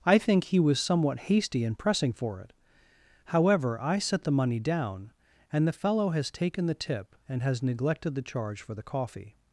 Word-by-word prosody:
I 190 +4 +9
think 210 -5 +3
he 185 0 +3
was 145 -6 +5
somewhat 165 -5 +2
hasty 195 - +1
in 110 -1 -2
pressing 170 - +1
for 110 -4 -6
it; - - -18 0.7
however, 165 - +3
I 170 +8 0
set 195 -2 -1
the 155 - 0
money 130 -4 +2
down, 110 - -3 0.4
and 150 +1 +3
the 165 - +1
fellow 205 +2 +1
has 150 -5 -1
taken 175 0 -2
the 160 - 0
tip, 135 -10 -6
and 130 -2 -4
has 135 -1 -1
neglected 140 +5 -1
the 135 - -4
charge 110 -4 -7
for 110 - -10
the 110 - -11
coffee." 115 -8 -7
145 Hz, 195 wpm, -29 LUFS, 120-175 Hz, 0.7 s, I